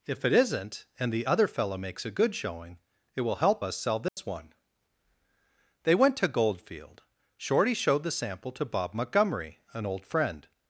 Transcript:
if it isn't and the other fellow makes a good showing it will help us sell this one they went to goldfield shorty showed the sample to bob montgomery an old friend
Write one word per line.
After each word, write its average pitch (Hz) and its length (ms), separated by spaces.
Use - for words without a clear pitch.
if 135 180
it 127 80
isn't 165 540
and 120 140
the 117 140
other 185 220
fellow 98 300
makes 92 280
a 113 60
good 208 220
showing 85 460
it 131 80
will 113 140
help 180 280
us 95 160
sell 113 200
this - 280
one 80 260
they 160 100
went 262 240
to 180 100
goldfield 98 760
shorty 185 340
showed 147 320
the 170 80
sample 110 400
to 143 140
bob 92 260
montgomery 120 680
an 110 140
old 95 180
friend 104 440